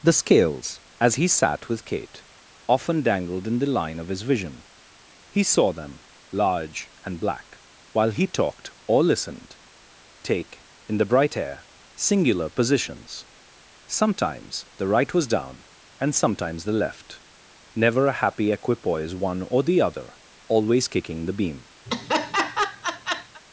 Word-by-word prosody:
The 165 Hz, +1 st, +7 dB
scales, -, -, +3 dB, 0.2 s
as 120 Hz, -1 st, +5 dB
he 165 Hz, +7 st, +3 dB
sat 180 Hz, -, +3 dB
with 115 Hz, -1 st, -4 dB
Kate, -, -, -8 dB, 0.4 s
often 150 Hz, +6 st, +2 dB
dangled 95 Hz, -5 st, -1 dB
in 115 Hz, +2 st, 0 dB
the 140 Hz, +2 st, 0 dB
line 80 Hz, -, -2 dB
of 85 Hz, -, -10 dB
his 95 Hz, +2 st, -5 dB
vision; 95 Hz, -, -2 dB, 0.6 s
he 205 Hz, -, +1 dB
saw 180 Hz, -, +5 dB
them, 75 Hz, -5 st, -13 dB, 0.3 s
large -, -, -1 dB
and 90 Hz, -3 st, -7 dB
black, -, -, -5 dB, 0.3 s
while 110 Hz, 0 st, +2 dB
he 185 Hz, -, +1 dB
talked -, -, -3 dB, 0.2 s
or -, -, +5 dB
listened, -, -, -1 dB, 0.7 s
take, -, -, -4 dB, 0.2 s
in 105 Hz, -, -2 dB
the 110 Hz, -, +3 dB
bright 135 Hz, +7 st, +3 dB
air, -, -, -6 dB, 0.3 s
singular 165 Hz, -, +3 dB
positions. 125 Hz, -, -1 dB, 0.6 s
Sometimes 200 Hz, -, -1 dB
the 95 Hz, -, -3 dB
right 105 Hz, +7 st, +3 dB
was 175 Hz, -4 st, +2 dB
down 65 Hz, -, -3 dB, 0.3 s
and 140 Hz, +2 st, 0 dB
sometimes 85 Hz, -8 st, 0 dB
the 105 Hz, +1 st, -1 dB
left; 105 Hz, -, -5 dB, 0.5 s
never 115 Hz, +4 st, +4 dB
a 135 Hz, -2 st, 0 dB
happy 105 Hz, -1 st, +2 dB
equipoise 95 Hz, -6 st, -2 dB
one 90 Hz, 0 st, -3 dB
or 130 Hz, +2 st, +2 dB
the 175 Hz, +1 st, +4 dB
other -, -, -2 dB, 0.3 s
always 115 Hz, +3 st, +3 dB
kicking 80 Hz, -1 st, -4 dB
the -, -, -3 dB
beam. 80 Hz, -, -5 dB
110 Hz, 140 wpm, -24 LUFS, 90-135 Hz, 0.7 s, The